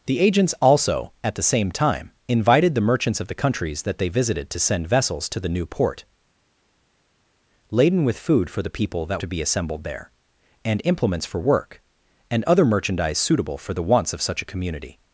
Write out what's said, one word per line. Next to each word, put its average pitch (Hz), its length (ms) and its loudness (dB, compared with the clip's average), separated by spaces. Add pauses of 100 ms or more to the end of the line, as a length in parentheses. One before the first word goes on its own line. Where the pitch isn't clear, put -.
The 135 120 -2
agents 190 420 4
also, 113 520 2 (100)
at 110 120 -2
the - 80 -4
same 104 280 2
time, 120 400 -2 (160)
invited 123 460 4
the 120 80 2
merchants 117 380 0
of 90 80 -6
the - 80 -8
countries 80 480 -4
that 95 160 -4
they 92 100 0
visited 95 400 -2
to 87 100 -8
send 85 280 0
vessels 87 420 0
to - 100 -6
the 90 100 -4
new 87 160 0
port, - 400 -2 (1700)
laden 160 340 4
with 117 120 2
food 107 320 2
for - 140 -6
the 82 80 -6
people 90 360 -4
that 92 140 -4
to 95 80 -6
be 85 140 -4
assembled 78 420 -4
there, 78 280 -10 (540)
and 107 180 0
implements 101 440 0
for 87 140 -6
work, - 420 0 (480)
and 113 140 0
other 175 200 4
merchandise 90 540 0
suitable 78 400 0
for - 160 -8
the 85 80 -4
wants 98 300 2
of 76 80 -10
such - 200 -4
a - 60 -14
community. 87 520 -8 (140)